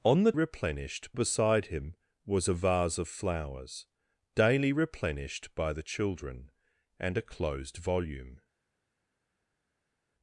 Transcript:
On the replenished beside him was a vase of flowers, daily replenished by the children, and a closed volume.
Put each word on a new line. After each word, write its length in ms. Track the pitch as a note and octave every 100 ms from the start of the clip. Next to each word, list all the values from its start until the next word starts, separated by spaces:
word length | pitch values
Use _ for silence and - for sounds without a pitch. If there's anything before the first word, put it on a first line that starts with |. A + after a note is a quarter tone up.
On 200 | G#2+ D#3
the 80 | A3
replenished 760 | D#3 D#3+ - F2 C#2+ C#2 - -
beside 560 | - A2+ - A2 A2 -
him 280 | D#2 D2 - _ _ -
was 200 | G2 F#2
a 60 |
vase 460 | F2 F#2 F2+ F2 F2
of 100 | E2+
flowers, 800 | - G2 E2 D2 C2 C2 - - _ _ _ _
daily 360 | - A2 C#3 C#3
replenished 800 | C#3+ D#3+ - F2 C#2+ C#2 - -
by 180 | - D#2
the 100 | D2+
children, 680 | - - G#2 F2+ C#2+ B1 C2 _ _ _ _ _
and 180 | F#2 F#2
a 80 |
closed 520 | - - D#2 C#2 C2+ -
volume. 640 | F2 F2+ E2 C2+ B1+ C2 _ _ _ _ _ _ _ _ _ _ _ _ _ _ _ _ _ _